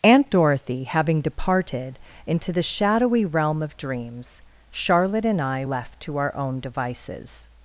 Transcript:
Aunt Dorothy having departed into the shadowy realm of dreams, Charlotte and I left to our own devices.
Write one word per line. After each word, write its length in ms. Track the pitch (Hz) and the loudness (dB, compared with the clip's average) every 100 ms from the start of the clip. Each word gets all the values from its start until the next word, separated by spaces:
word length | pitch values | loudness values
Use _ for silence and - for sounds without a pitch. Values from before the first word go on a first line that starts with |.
Aunt 280 | 214 262 277 | 8 6 6
Dorothy 540 | 180 156 139 - 127 | 4 4 2 -2 -6
having 360 | 131 165 156 160 | -2 0 2 2
departed 760 | 147 - - 185 - 127 131 131 - - | 0 -2 0 0 0 -6 -8 -14 -20 -14
into 260 | - 165 - | -4 -2 0
the 120 | 170 | -2
shadowy 600 | 160 - 208 220 247 233 | -2 0 2 2 2 2
realm 380 | 196 156 151 156 | 2 2 0 0
of 160 | 156 - | -4 -8
dreams, 640 | 143 123 117 120 123 - - - _ | -6 -6 -8 -12 -14 -16 -20 -20 _
Charlotte 540 | - - 175 190 214 | -4 2 4 4 0
and 140 | 226 196 | 0 0
I 240 | 135 131 | 0 -2
left 360 | 135 131 117 - | -2 -4 -6 -12
to 160 | - 143 | -8 -4
our 180 | 143 | -4
own 240 | - 135 131 | -4 -4 -4
devices. 920 | 127 127 123 120 - 65 - - - - | -6 -6 -6 -6 -10 -12 -12 -16 -20 -20